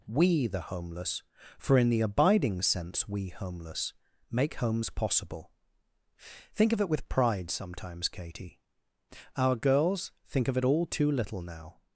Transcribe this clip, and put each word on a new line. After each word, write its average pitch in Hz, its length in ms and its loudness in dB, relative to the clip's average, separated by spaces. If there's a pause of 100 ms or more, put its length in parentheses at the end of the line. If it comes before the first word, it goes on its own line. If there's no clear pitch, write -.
We, 147 400 2
the 90 140 -2
homeless, 87 600 -8 (340)
for 135 200 4
in 120 120 6
the 113 120 4
abiding 127 600 2
sense - 460 -4
we 98 220 -4
homeless, 85 640 -8 (360)
make 131 260 0
homes 113 340 0
possible. - 640 -4 (1000)
Think 214 180 4
of 208 100 0
it 190 80 0
with 156 200 -2
pride 104 400 2
sometimes, 90 600 -6
Katie. 87 520 -10 (760)
Our 131 200 4
girls 143 560 2 (140)
think 131 220 0
of 127 100 0
it 127 80 2
all 156 200 4
too 151 260 0
little 113 300 -2
now. 82 400 -12 (140)